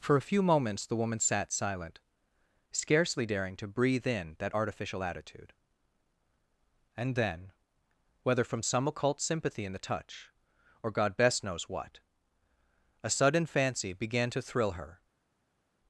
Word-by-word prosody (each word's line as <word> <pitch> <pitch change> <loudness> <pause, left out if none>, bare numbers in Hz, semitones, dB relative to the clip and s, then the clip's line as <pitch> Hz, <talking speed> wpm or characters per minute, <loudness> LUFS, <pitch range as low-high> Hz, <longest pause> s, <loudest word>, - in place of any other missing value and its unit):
For 145 - +5
a 135 - +1
few 200 0 +3
moments 140 - +3
the 115 - -2
woman 115 0 -1
sat 100 -1 +2
silent, 95 -6 -3 0.7
scarcely 155 -5 +3
daring 95 -3 -2
to 105 - -8
breathe 125 +4 +1
in 95 -11 -2
that 100 +1 -4
artificial 105 -2 -3
attitude. 90 -2 -9 1.4
And 125 +3 -3
then, 95 -5 -1 0.7
whether 125 -2 +3
from 115 -1 -5
some 125 +5 +2
occult 145 -1 0
sympathy 150 -9 -1
in 95 - -8
the 95 - -8
touch, 90 - -7 0.5
or 110 - -2
God 105 -3 +1
best 125 0 +5
knows 95 -6 -6
what, - - -8 1.0
a - - -3
sudden 140 +5 +5
fancy 130 - 0
began 120 +5 -1
to 135 - -2
thrill 105 -5 0
her. 80 -6 -13
115 Hz, 145 wpm, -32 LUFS, 100-130 Hz, 1.4 s, For